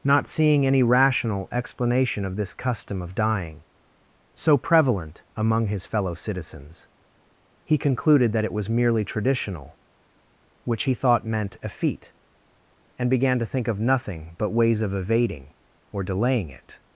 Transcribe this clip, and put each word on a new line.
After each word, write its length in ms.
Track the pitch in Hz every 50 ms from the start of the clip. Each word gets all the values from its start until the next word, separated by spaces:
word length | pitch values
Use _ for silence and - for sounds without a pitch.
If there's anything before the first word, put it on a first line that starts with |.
| -
Not 240 | 139 143 143 135
seeing 380 | - - - 156 151 151 143 135
any 160 | 135 139 135
rational 640 | 123 117 123 127 135 139 127 - - 113 104 98 92 -
explanation 720 | - 123 123 - - - 123 120 120 131 131 123 - 104 98
of 100 | 95 95
this 200 | 101 101 - -
custom 480 | - - 127 117 - - - 101 95 87
of 100 | 82 90
dying, 520 | 113 110 110 110 101 87 80 78 76 - _ _ _ _ _ _ _ _ _ _ _ _ _ _
so 240 | - - 160 147
prevalent 640 | 135 - - 170 165 147 135 110 92 82 78 80 - _ _ _
among 320 | - 107 113 110 113 113
his 180 | 101 107 95 -
fellow 300 | - - 107 98 90 85
citizens, 720 | - - 110 95 92 92 - - 73 69 73 82 - - _ _ _ _ _ _ _ _ _ _ _ _ _ _ _ _
he 140 | - 156
concluded 560 | 143 - 143 131 - - 156 151 131 123 113 107
that 120 | 113 107
it 60 | 101
was 160 | 85 107 98
merely 380 | 98 113 120 120 120 117 110 104
traditional 720 | - - 110 104 131 135 131 - 107 92 76 69 71 - _ _ _ _ _ _ _ _ _ _ _ _ _ _ _ _ _ _
(which 220 | 123 117 - -
he 100 | 135 123
thought 280 | - - 127 120 117 -
meant 340 | 110 113 110 104 98 - - -
"effete"), 500 | 104 - - - 151 92 - - - _ _ _ _ _ _ _ _ _ _ _ _ _ _ _ _ _
and 140 | - 123 123
began 260 | 131 120 127 131 127
to 80 | 123 117
think 220 | - - 131 113
of 120 | 120 104 98
nothing 540 | 110 123 135 127 - - 90 80 80 82 82 -
but 180 | 110 95 104
ways 240 | 117 117 117 113 107
of 140 | 110 98 98
evading 580 | 98 90 98 113 120 120 104 85 71 67 67 _ _ _ _ _ _ _ _
or 100 | - 101
delaying 480 | 95 95 92 92 113 127 135 117 90 71
it. 320 | 65 - _ - - - _ _ _